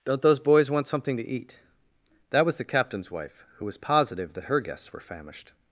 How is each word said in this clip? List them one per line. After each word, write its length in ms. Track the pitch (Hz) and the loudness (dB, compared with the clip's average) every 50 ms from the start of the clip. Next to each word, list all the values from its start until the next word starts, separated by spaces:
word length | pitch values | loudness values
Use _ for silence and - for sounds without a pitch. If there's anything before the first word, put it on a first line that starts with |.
| _ | _
"Don't 160 | 135 135 135 | -2 -2 4
those 180 | - 156 151 131 | 4 4 4 4
boys 320 | - 143 151 151 147 131 | 4 6 6 6 6 4
want 160 | 143 147 139 | 0 -2 0
something 300 | - - 143 - 143 131 | -2 -4 -4 -2 -4 -4
to 100 | 117 113 | -4 -6
eat?" 320 | - 131 120 - - - _ _ _ _ _ _ _ _ _ _ _ _ _ _ _ | -6 -8 -8 -10 -12 -20 _ _ _ _ _ _ _ _ _ _ _ _ _ _ _
That 140 | - 139 160 | 0 2 2
was 120 | 165 - | 2 0
the 60 | - 127 | -4 -6
Captain's 480 | - - 135 123 - - 98 90 - | 0 0 0 0 0 -4 -10 -8 -8
wife, 340 | 87 82 76 71 _ _ - _ _ | -8 -10 -10 -10 _ _ -20 _ _
who 80 | - 104 | -8 -8
was 140 | 104 98 | -8 -8
positive 580 | - - - 147 151 143 - 95 90 90 80 - | -8 -2 2 4 4 4 2 -2 -8 -8 -8 -8
that 100 | 92 - | -12 -4
her 160 | - 139 147 | -2 -2 -2
guests 320 | 107 - 67 - - - | -2 -4 -12 -12 -12 -14
were 80 | - - | -16 -16
famished. 520 | - - 87 82 73 76 78 - - - _ _ _ _ | -14 -14 -16 -14 -14 -16 -18 -18 -20 -20 _ _ _ _